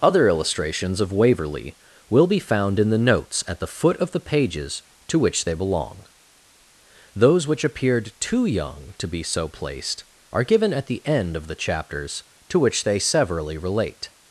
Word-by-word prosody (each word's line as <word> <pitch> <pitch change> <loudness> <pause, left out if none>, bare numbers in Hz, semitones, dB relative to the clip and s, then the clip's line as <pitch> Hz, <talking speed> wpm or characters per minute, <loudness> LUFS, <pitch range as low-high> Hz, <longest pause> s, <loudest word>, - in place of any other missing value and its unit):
Other - - +6
illustrations 95 +1 0
of 100 -2 -1
Waverley 100 -8 +1 0.3
will 165 - +7
be 205 0 +2
found 100 - 0
in 105 0 +4
the 110 - +3
Notes 115 - +2
at - - -7
the - - -5
foot 165 +3 +1
of 180 -1 -2
the 180 - -2
pages 90 - -2 0.3
to - - +2
which - - +2
they 85 - -1
belong. 95 +4 -4 1.1
Those 150 - +5
which 155 0 -1
appeared 125 -6 0
too 240 +2 +1
young 195 - -4
to - - -5
be 85 -1 -6
so - - -2
placed - - -7 0.3
are 115 - +1
given 220 - +3
at 140 - -4
the 125 - -6
end 135 - 0
of 80 -1 -8
the 80 - -8
chapters 70 0 -5 0.2
to - - +1
which - - +3
they 100 -1 +1
severally 80 -5 +1
relate. 95 +7 -4
110 Hz, 175 wpm, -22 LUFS, -, 1.1 s, will